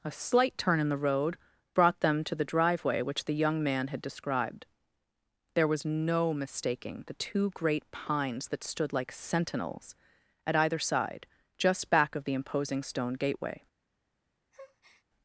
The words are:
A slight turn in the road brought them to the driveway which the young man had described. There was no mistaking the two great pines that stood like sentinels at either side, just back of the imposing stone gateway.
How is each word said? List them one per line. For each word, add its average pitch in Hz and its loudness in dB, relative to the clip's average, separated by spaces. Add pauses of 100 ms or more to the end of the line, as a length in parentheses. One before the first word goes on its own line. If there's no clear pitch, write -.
A 156 -6
slight - 2
turn 165 2
in 151 2
the 143 0
road 143 2 (380)
brought 175 6
them 151 2
to - -4
the 151 0
driveway 160 2
which 139 -4
the 151 -2
young 156 2
man 135 0
had 131 -6
described. 131 -4 (880)
There 160 4
was 151 0
no 160 2
mistaking - -4
the - -12
two 202 0
great 156 -2
pines 139 -2
that - -6
stood - -4
like 131 -2
sentinels - -4 (500)
at 160 0
either 160 4
side, - -2 (320)
just - 0
back 151 4
of 143 -4
the 135 -2
imposing 139 -2
stone 123 -4
gateway. - -4 (1600)